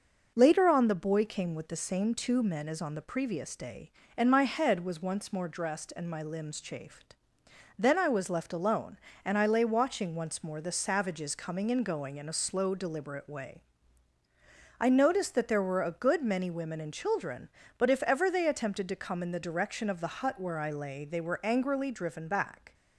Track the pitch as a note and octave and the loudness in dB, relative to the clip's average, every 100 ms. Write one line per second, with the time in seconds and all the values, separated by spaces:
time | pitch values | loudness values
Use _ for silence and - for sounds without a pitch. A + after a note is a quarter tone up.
0 | _ _ _ - C4+ E4+ F#4 C#4+ A#3 F#3 | _ _ _ 8 10 10 8 6 4 2
1 | G3 G3+ G#3+ - F3 D#3+ D#3+ E3 - F#3 | 2 2 2 -2 -4 -4 -6 -8 -4 -2
2 | G#3+ A#3 - B3 A3 D#3 D3+ D#3+ D#3 D3+ | -2 -2 0 0 0 -2 -6 -6 -6 -8
3 | - B3+ C4 E3 A2+ - B2+ G2+ - _ | -6 -6 -4 -4 -6 -10 -12 -12 -18 _
4 | - - A#3+ C4+ C4 - D4+ F3+ F3+ D#3+ | -14 2 6 6 4 2 2 2 -2 -4
5 | F#3 G3+ - F#3+ F3 E3+ E3 D3+ - - | -4 -4 -4 -4 -4 -4 -6 -6 -10 -8
6 | E3+ D#3 D#3 D#3+ D#3 - - B2 D3 - | -6 -6 -6 -6 -8 -10 -10 -12 -12 -20
7 | _ - _ _ _ - - - A#3 E4+ | _ -20 _ _ _ -20 -20 0 2 4
8 | F4 G#3+ F3+ E3+ - E3+ F#3+ G3 - - | 4 2 0 -4 -4 -2 0 0 -2 -14
9 | - - F3+ G#3 G#3+ A3+ A#3 A3 C4 - | -20 -10 -2 2 4 4 2 2 0 -2
10 | F3+ D#3+ D#3+ - E3 D3+ E3+ - - G3 | -4 -4 -6 -6 -8 -6 -6 -4 0 0
11 | F#3+ D#3+ D3 - - F3+ G#3+ B3 G3 D#3 | 0 -4 -8 -6 -6 -4 0 0 0 -2
12 | C#3 C#3+ D3 D#3+ - F#3+ F#3+ F#3+ F#3 D#3 | -6 -8 -6 -4 -2 0 0 0 -4 -6
13 | D3 C#3 C#3+ D3 C3 - _ _ _ _ | -6 -10 -8 -10 -10 -14 _ _ _ _
14 | _ _ _ _ - - - _ B3 C4 | _ _ _ _ -20 -20 -20 _ 4 6
15 | C#4+ F#4+ - - A#3 G#3+ F#3 F#3 E3 E3 | 6 4 0 -2 2 0 2 0 -2 2
16 | B3 F4 A#3+ F#3 F#3 E3 D#3+ D#3+ D3+ - | 2 2 0 -2 -2 -4 -6 -6 -8 -6
17 | G4+ G#4+ F#3 A#2+ A#2+ - - _ B3+ C4 | -2 -2 -2 -8 -12 -20 -20 _ 2 4
18 | - C4 F#4+ F4+ E4 - G#3+ G3 F#3 F#3+ | 2 2 2 4 2 0 -4 -4 -6 -6
19 | - F3+ F3 F3 F3 E3 G#3 - G#3 F3 | -6 -4 -4 -4 -4 -2 -2 -2 -4 -2
20 | E3 - C4 C4 F3+ D#3+ D3+ D3 C#3+ C3+ | -6 -2 -4 -2 -4 -2 -4 -4 -8 -8
21 | D3 E3+ E3 F3 G#3 B3 C4 C#4 C4+ A#3 | -6 -4 -2 -4 0 0 2 -2 -2 -4
22 | E3+ D#3+ D#3+ G3 - - - _ _ | -6 -6 -4 -2 -2 -8 -20 _ _